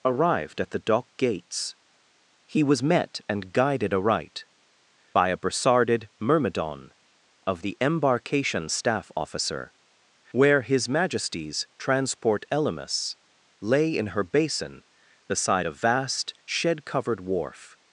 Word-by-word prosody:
Arrived 155 +7 +1
at - - -6
the - - -3
dock - - +1
gates, - - -2 0.7
he - - +2
was 145 -3 +4
met 165 +3 +2
and 100 -3 -4
guided 125 -6 +2
aright, 95 -1 0 0.7
by - - +5
a - - 0
brassarded 120 -3 +2
myrmidon 70 -4 0 0.5
of 95 -3 -2
the 100 0 -6
Embarkation 140 - +1
Staff - - 0
Officer, 60 -1 -4 0.6
where 140 +3 +6
His 130 -1 +1
Majesty's 115 - -1
Transport 130 -5 0
Elymas 140 - -1 0.4
lay 140 +10 +2
in 105 - -1
her 100 0 -2
basin 115 - -1 0.4
beside 90 -3 +1
a 85 - -2
vast 125 - 0
shed 170 -3 0
covered 120 -7 -2
wharf. 95 0 -6
120 Hz, 115 wpm, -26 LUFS, 95-140 Hz, 0.7 s, where